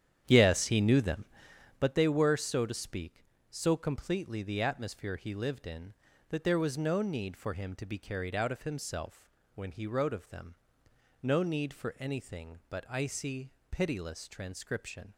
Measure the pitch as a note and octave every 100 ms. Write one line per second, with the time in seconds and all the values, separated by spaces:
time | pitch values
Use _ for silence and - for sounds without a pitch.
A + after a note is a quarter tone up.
0 | _ _ - B2 G2 F2 - A2+ G#2 C3+
1 | F#2+ E2 - - - - - _ C3+ D#3+
2 | D#3+ D3 D3+ D3 - C3 A2+ A#2 - F#2
3 | D#2+ _ _ _ _ - E3 D#3+ - C3+
4 | - F#3+ D#3+ A2+ G2 G#2 A#2 C#3 A2 -
5 | G2+ F#2 A2 G#2 B2 B2+ F2 E2 F2+ -
6 | _ _ _ D#3+ F3 F3 D#3+ C3 D#3 F#3
7 | G#3+ C#3 G2 F2 A2 F2+ F#2+ F#2+ G2 G2+
8 | - G2 F2+ F#2+ A#2+ B2+ D#3 D3 - E2+
9 | D#2 - _ _ _ - F#2+ F2+ G#2+ B2
10 | D3 G#2+ - F2+ F2 E2+ _ _ _ _
11 | _ _ B2+ D3 F3+ D3+ C#3+ - A#2+ -
12 | C3+ C3+ - F2 D#2+ E2+ _ F#2+ - B2+
13 | C#3 - C#3+ C3 C3 _ _ - F3+ G#2+
14 | E2 D#2 - - F#2 F#2 - A#2 - -
15 | F#2